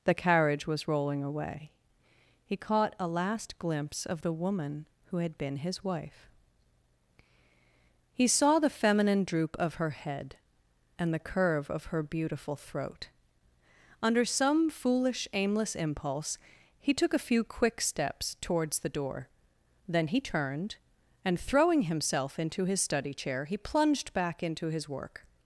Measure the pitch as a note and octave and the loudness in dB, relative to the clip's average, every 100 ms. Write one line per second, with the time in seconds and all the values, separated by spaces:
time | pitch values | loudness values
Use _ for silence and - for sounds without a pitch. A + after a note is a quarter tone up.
0 | - F3 F3+ E3+ D3+ C#3+ - D3+ - D3+ | 2 2 4 6 6 2 -2 -4 0 0
1 | C#3+ C#3+ C#3 D3+ D3+ D3 D3+ _ _ _ | 0 -2 -4 -6 -6 -10 -16 _ _ _
2 | _ _ _ _ _ G3+ - G#3+ G#3+ - | _ _ _ _ _ -8 0 2 2 0
3 | F3 E3+ F#3 A3 - - E3+ D3+ D3 - | -2 0 -2 -4 -8 -6 -2 -2 -2 -6
4 | - D#3+ E3+ D#3+ F3+ G3+ C#3+ D3 D#3 _ | -6 -4 -4 -2 -2 -2 -4 -8 -12 _
5 | _ F3 E3+ D#3+ C#3 C#3 E3 F#3 G3 E3+ | _ -4 -4 -4 -6 -4 -6 -4 -4 -6
6 | D3+ - - _ _ _ _ _ _ _ | -8 -16 -20 _ _ _ _ _ _ _
7 | _ _ _ _ _ _ _ _ _ _ | _ _ _ _ _ _ _ _ _ _
8 | _ - B3 - C#4+ D#4 D4 - G#3+ G#3 | _ 2 4 6 6 6 4 4 4 6
9 | G#3 G3+ F#3 E3 D#3+ - E3+ - D#3+ - | 4 4 2 0 0 0 -4 -2 -4 -4
10 | D#3 C#3 C3+ - _ _ _ _ _ - | -8 -8 -10 -16 _ _ _ _ _ -4
11 | E3+ D#3+ - F#3+ F#3 D3+ C#3+ D#3 - D#3+ | -2 -2 -2 2 4 2 -2 -6 -4 -4
12 | D3+ D#3+ D#3+ D3+ - C#3+ - D3 C3+ - | -2 -4 -2 -4 -6 -8 -6 -6 -6 -10
13 | - _ _ _ _ _ _ _ _ - | -18 _ _ _ _ _ _ _ _ -2
14 | A3 A#3 A#3+ - C4+ D#4 D#4+ - B3+ B3+ | 2 4 2 2 4 4 2 0 2 2
15 | B3+ A#3+ - G3 G3 G#3+ G#3+ - D#3+ D3 | 2 -2 -4 0 2 0 -2 -2 -2 -2
16 | C#3+ C#3 D#3 - - - _ _ - C#4 | -4 -4 -4 -8 -12 -20 _ _ 0 2
17 | E4 D#4 - A#3 A3 - A3+ - - - | 2 0 2 0 0 0 0 2 -4 0
18 | C#3+ - - - - F3 D#3 - D#3+ D3+ | -4 -2 -8 -8 -2 0 0 -2 -4 -4
19 | C#3 - B2+ _ _ _ _ _ - E3+ | -4 -6 -12 _ _ _ _ _ 0 0
20 | D#3 A#3+ - E3 C#3 C#3 G3+ - _ _ | 2 -2 0 -2 -2 -4 -8 -10 _ _
21 | _ _ F#3 F3 - C4+ E4+ D#4+ E3+ D#3+ | _ _ -2 -2 2 4 6 4 2 0
22 | - D3+ C3+ - D#3+ - F#3 F#3+ - D3 | 0 0 -2 -4 -4 -2 -2 0 0 0
23 | C#3+ C#3 D3 C3 D3 G#3 - D#4 D4+ C#4+ | -2 -6 -4 -4 -4 -8 -2 2 4 2
24 | - G3 F3 D#3+ E3+ D#3+ E3 D#3+ D3 C3+ | -2 -2 -2 -2 -4 -2 -4 -4 -6 -10
25 | - - - _ | -10 -16 -20 _